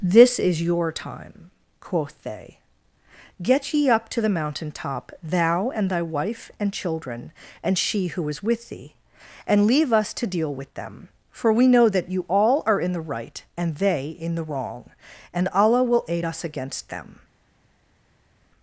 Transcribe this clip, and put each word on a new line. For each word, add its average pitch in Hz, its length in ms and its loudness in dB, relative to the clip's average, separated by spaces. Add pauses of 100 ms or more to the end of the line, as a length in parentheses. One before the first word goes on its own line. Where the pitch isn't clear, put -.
This 220 360 8
is 170 240 0
your 170 280 -2
time!" - 600 -14 (280)
Quoth - 440 -4
they, 107 340 -12 (840)
"Get 240 320 2
ye 294 160 2
up 240 220 2
to - 120 -2
the 208 120 2
mountain 156 380 -4
top, 139 400 -8 (100)
thou 170 480 0
and 196 220 -2
thy 175 100 0
wife 165 580 -4
and 202 140 -2
children 127 580 -6 (300)
and 180 160 0
she 190 300 -2
who 156 200 -4
is 147 140 -6
with 233 280 -2
thee - 260 -14 (500)
and 208 220 4
leave 262 260 4
us 214 220 2
to - 100 -2
deal 170 260 -2
with 139 220 -10
them, - 360 -12 (200)
for - 240 0
we 240 140 4
know 247 200 6
that 185 220 0
you 185 180 -2
all 220 380 2
are 196 160 2
in 180 120 -2
the 175 80 -4
right 131 420 -8 (120)
and 170 200 -2
they 156 440 -2
in 165 140 -4
the 165 100 -4
wrong 127 460 -8 (460)
and 180 140 0
Allah 226 340 4
will 240 260 2
aid 170 160 -2
us 165 220 -6
against 139 420 -8
them." - 320 -14 (1400)